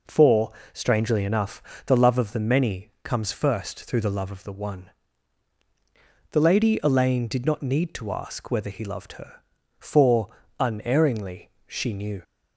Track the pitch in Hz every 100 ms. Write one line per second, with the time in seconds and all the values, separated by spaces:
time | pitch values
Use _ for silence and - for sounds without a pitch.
0 | - - 147 110 110 - - - - 110
1 | 110 110 98 110 101 - - - - 127
2 | 123 120 107 113 107 131 123 95 - _
3 | - 117 107 - 151 107 - - - 120
4 | 104 98 95 95 - 98 101 95 92 _
5 | _ _ _ _ _ _ _ _ _ _
6 | _ _ _ 151 160 196 220 220 147 131
7 | 127 127 117 127 131 151 131 143 170 -
8 | 107 92 90 - - 117 104 - 104 98
9 | - - - - _ _ _ _ - 151
10 | 131 117 107 - _ _ 123 107 117 139
11 | 156 113 95 90 - _ _ - 127 101
12 | 104 98 - _ _